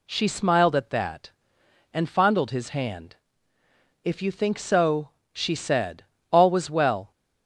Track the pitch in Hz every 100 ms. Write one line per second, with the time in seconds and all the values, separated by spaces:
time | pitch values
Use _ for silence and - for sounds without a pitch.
0 | _ - 208 - 196 170 175 147 - 120
1 | 90 80 - _ _ _ _ _ _ 160
2 | 165 - 196 208 127 131 120 147 123 90
3 | 85 - _ _ _ _ _ _ _ _
4 | 180 - 190 - 208 208 - 185 165 151
5 | 147 _ _ - - 160 - 135 95 82
6 | _ _ _ 165 185 180 147 156 143 104
7 | 98 _ _ _